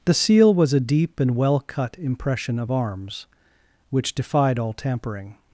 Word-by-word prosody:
The 175 - +4
seal 220 +4 +6
was 160 -6 +2
a 140 - +4
deep 150 +7 -1
and 125 -3 +1
well 135 +3 +2
cut 130 -2 -7
impression 130 -4 -4
of 120 +1 -6
arms, 100 -6 -5 0.6
which 130 -2 -2
defied 135 -1 0
all 115 -2 -4
tampering. 110 -5 -7
130 Hz, 160 wpm, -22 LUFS, 120-145 Hz, 0.6 s, seal